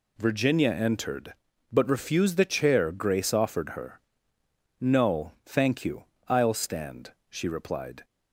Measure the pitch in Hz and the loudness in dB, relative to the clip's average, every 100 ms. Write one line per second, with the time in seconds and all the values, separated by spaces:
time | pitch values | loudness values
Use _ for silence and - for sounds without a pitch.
0 | _ - 113 107 131 165 135 87 113 110 | _ -2 -2 2 0 2 2 0 -2 -2
1 | - 69 - - _ _ _ 120 123 135 | -4 -10 -12 -20 _ _ _ 0 2 -2
2 | - 160 202 175 185 - 147 127 80 95 | 0 2 2 2 0 2 4 4 2 -2
3 | 104 95 - 107 110 - 76 - 64 - | 0 0 2 0 0 -2 -6 -10 -12 -16
4 | _ _ _ _ _ _ _ _ 127 135 | _ _ _ _ _ _ _ _ 2 4
5 | 113 78 78 _ - - 135 127 - 117 | 4 0 -4 _ -6 0 0 0 -4 -8
6 | - _ - 127 117 107 - 85 73 62 | -14 _ -2 2 2 0 -4 -6 -8 -12
7 | - _ _ - 90 80 - 76 64 64 | -18 _ _ -8 -6 -6 -6 -8 -8 -14
8 | - _ _ | -20 _ _